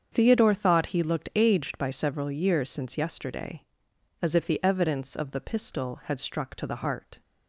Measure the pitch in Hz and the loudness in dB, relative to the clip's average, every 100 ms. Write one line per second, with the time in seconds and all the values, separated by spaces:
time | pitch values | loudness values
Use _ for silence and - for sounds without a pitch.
0 | _ - 226 240 220 202 190 170 160 175 | _ 4 6 8 6 4 4 2 2 -2
1 | 156 165 - - 226 190 - - 135 131 | 0 -2 -2 2 4 4 -2 -4 -4 -2
2 | 147 151 143 143 190 165 127 - 127 - | -4 -2 -4 -2 0 0 0 -4 -6 -4
3 | 160 - 135 - - 156 _ _ _ _ | -4 -4 -8 -6 -8 -12 _ _ _ _
4 | _ _ 165 165 - 156 190 185 160 139 | _ _ 0 0 2 0 2 2 0 0
5 | 135 - 143 147 - 220 - - 127 127 | -4 -6 -4 -6 -6 -6 -4 -6 -6 -8
6 | - 139 - - 131 - 131 120 143 123 | -6 -6 -4 -6 -8 -8 -8 -4 -4 -6
7 | _ - _ _ | _ -20 _ _